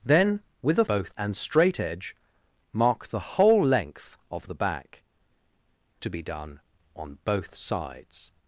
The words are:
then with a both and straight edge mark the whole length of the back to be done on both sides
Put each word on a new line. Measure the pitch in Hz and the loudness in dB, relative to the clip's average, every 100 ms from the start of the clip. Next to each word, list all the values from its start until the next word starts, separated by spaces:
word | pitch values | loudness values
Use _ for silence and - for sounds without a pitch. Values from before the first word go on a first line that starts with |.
then | 117 156 202 208 _ _ | 4 4 4 0 _ _
with | 127 165 | 0 2
a | |
both | 214 104 95 - | 2 0 -2 -4
and | 104 101 | -4 -4
straight | - 151 180 - | 0 2 2 0
edge | 85 87 - - _ _ _ _ _ | -6 -6 -12 -18 _ _ _ _ _
mark | 107 120 117 - | 0 0 0 -6
the | 107 - - | -8 -4 4
whole | 208 220 143 | 6 6 4
length | 123 73 - - - _ | 2 -2 -14 -20 -20 _
of | 85 - | -12 -10
the | 80 | -4
back | 98 76 - - _ _ _ _ _ _ _ _ _ _ | -4 -4 -10 -20 _ _ _ _ _ _ _ _ _ _
to | 110 | -8
be | 87 | -8
done | 80 78 76 71 _ _ _ - | -8 -10 -10 -16 _ _ _ -16
on | 76 73 | -14 -8
both | - 101 90 | -4 -4 -4
sides | - - 98 73 64 - - - _ | -12 -6 -6 -6 -12 -20 -20 -20 _